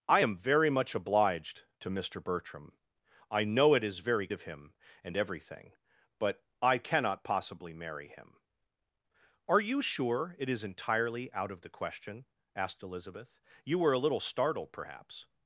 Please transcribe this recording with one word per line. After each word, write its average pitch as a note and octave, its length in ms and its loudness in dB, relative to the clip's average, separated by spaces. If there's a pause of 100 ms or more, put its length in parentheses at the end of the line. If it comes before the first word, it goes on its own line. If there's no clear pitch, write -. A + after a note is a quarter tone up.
"I F3+ 140 8
am A2 180 4
very C#3+ 320 4
much C3 260 0
obliged G2 680 2 (160)
to - 100 -8
Mister F#2+ 320 -6
Bertram E2 560 -6 (520)
I G#2+ 140 0
know C3 300 6
it A#2 100 4
is F#2+ 160 -4
very G2+ 300 0
of G2+ 120 -4
him, D2 320 -14 (280)
and F#2 140 -8
everything, F#2 580 -6 (460)
but G2+ 240 0 (180)
I B2+ 160 4
cannot A#2+ 460 -2
possibly F2+ 500 -6
marry D#2 320 -10
him." - 340 -20 (1080)
"Are F#3+ 120 8
you B3 220 -2
sure C#3+ 560 -2
it C#3 100 -4
is A#2+ 140 -2
entirely A#2 720 -2
out G2 180 -4
of F2+ 120 -12
the E2 60 -16
question?" G2+ 580 -10 (280)
asked F#2+ 300 -6
Elizabeth. F#2 560 -12 (240)
"You D#3+ 160 -2
were D#3+ 120 6
a B2+ 60 4
little C3 220 2
startled, B2+ 500 -2
perhaps. - 560 -14 (180)